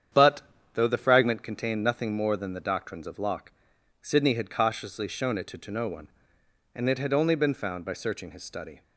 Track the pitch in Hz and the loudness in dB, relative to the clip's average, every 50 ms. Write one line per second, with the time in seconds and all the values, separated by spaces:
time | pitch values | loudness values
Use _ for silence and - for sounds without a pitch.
0 | _ _ _ 139 143 147 143 - - _ _ _ _ _ _ - 117 117 120 113 | _ _ _ 8 8 8 6 2 -18 _ _ _ _ _ _ 0 2 2 2 0
1 | - 131 127 127 117 120 113 107 - - 107 - - 113 110 107 107 120 117 - | 4 6 6 6 6 4 0 -2 -4 -10 -8 -4 -4 -4 -2 0 0 0 0 0
2 | 123 110 107 107 107 107 104 95 98 95 92 90 80 101 95 87 - - 95 85 | -4 -4 -2 0 0 0 0 0 -2 -6 -6 -6 -4 -2 -4 -4 -4 -10 -14 -12
3 | 78 87 80 - 101 104 92 - - - _ _ _ _ _ _ _ _ _ _ | -12 -12 -8 -4 -4 -4 -4 -4 -8 -20 _ _ _ _ _ _ _ _ _ _
4 | - - - 147 143 143 120 117 104 - - - 113 110 110 - - 101 - - | -6 0 2 2 2 2 0 0 -4 -6 0 0 0 0 0 -4 -12 -12 -8 -8
5 | 107 92 - - 135 127 113 95 87 - - 87 - - 101 113 117 104 85 76 | -8 -8 -4 -4 -2 -2 -2 -2 -4 -8 -12 -14 -12 -8 -6 -4 -4 -4 -6 -10
6 | 76 - _ _ _ _ _ _ _ _ _ _ _ _ _ 113 123 127 131 127 | -12 -18 _ _ _ _ _ _ _ _ _ _ _ _ _ -2 0 0 0 0
7 | 139 135 139 143 160 165 165 143 151 143 135 - - 95 90 90 87 95 90 - | 0 0 2 2 4 2 2 2 2 0 0 -2 -4 -6 -6 -6 -6 -8 -8 -4
8 | - 117 101 - 90 87 90 92 - - - 90 80 80 76 - _ _ _ | -4 -4 -4 -4 -8 -14 -14 -14 -16 -12 -10 -10 -10 -10 -14 -18 _ _ _